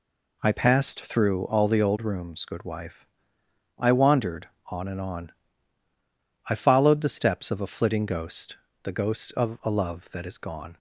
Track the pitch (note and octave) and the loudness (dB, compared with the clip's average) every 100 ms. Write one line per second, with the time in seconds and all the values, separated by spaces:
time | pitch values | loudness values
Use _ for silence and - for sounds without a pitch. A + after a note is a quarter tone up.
0 | _ _ _ _ A2 - B2 C3 C3+ - | _ _ _ _ -2 2 2 4 2 0
1 | - A#2+ G#2 F#2+ - A2 G#2 A2 G#2 G#2+ | -4 0 2 0 0 2 2 2 2 0
2 | A2 F#2+ E2+ D#2+ - E2+ F2 D#2+ E2+ - | -4 -6 -8 -8 -8 -8 -8 -8 -10 -16
3 | _ _ _ _ _ _ _ _ B2 B2+ | _ _ _ _ _ _ _ _ 2 4
4 | C3+ C#3+ G#2 E2 - _ - F2+ F#2+ F#2+ | 4 4 0 -8 -14 _ -10 -8 -6 -6
5 | F#2+ F2 F2 _ _ _ _ _ _ _ | -6 -8 -10 _ _ _ _ _ _ _
6 | _ _ _ _ - A2 - C3 D3 D3+ | _ _ _ _ -6 2 4 6 6 4
7 | D3+ - A2+ - - G2 G2 - A2 G#2+ | 2 2 2 0 -2 -2 -6 0 0 0
8 | G#2 F2 E2 - - - _ _ - F#2 | -2 -4 -4 -4 -6 -12 _ _ -8 -4
9 | G#2 A2 - - A#2 A2+ A2+ G#2 F2 E2+ | -2 0 -2 0 -2 -2 -2 -2 -2 -6
10 | - F2 F2 - F2+ D#2+ E2 F2 | -10 -10 -6 -6 -6 -10 -12 -16